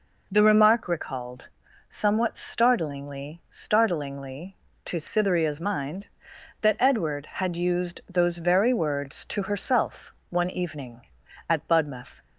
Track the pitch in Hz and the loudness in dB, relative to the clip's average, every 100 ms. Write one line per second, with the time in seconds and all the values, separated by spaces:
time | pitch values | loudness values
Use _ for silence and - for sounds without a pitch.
0 | _ _ _ 202 214 214 214 226 - 165 | _ _ _ 4 6 6 6 4 0 -4
1 | - 131 123 131 - _ _ - _ - | -4 -6 -6 -12 -16 _ _ -20 _ 0
2 | 208 214 233 - - - 240 233 156 143 | 0 2 0 0 -2 2 2 2 -2 -6
3 | 143 139 143 170 _ - - 220 226 160 | -8 -8 -10 -12 _ -6 0 2 2 0
4 | 139 139 135 131 185 _ _ _ - 170 | -4 -6 -8 -10 -12 _ _ _ -6 -2
5 | - 220 196 175 156 143 180 170 139 180 | 0 2 2 2 0 -2 -4 -4 -4 -8
6 | - _ - - - _ 214 214 269 240 | -12 _ -20 -20 -20 _ 0 4 2 2
7 | 160 143 143 - 185 170 175 175 180 - | 0 -4 -8 -4 -4 0 0 0 -2 -8
8 | - 180 175 175 170 180 233 247 151 143 | -2 2 2 0 2 2 2 2 0 -2
9 | 139 - - - 190 202 - 247 135 - | -2 -4 -4 -4 -2 -2 2 2 0 -6
10 | - _ _ 175 175 180 175 147 127 120 | -20 _ _ -4 -2 -2 -4 -6 -10 -14
11 | _ _ _ - - 160 - 165 151 127 | _ _ _ -20 -2 -2 2 2 2 -8
12 | 123 - _ | -12 -20 _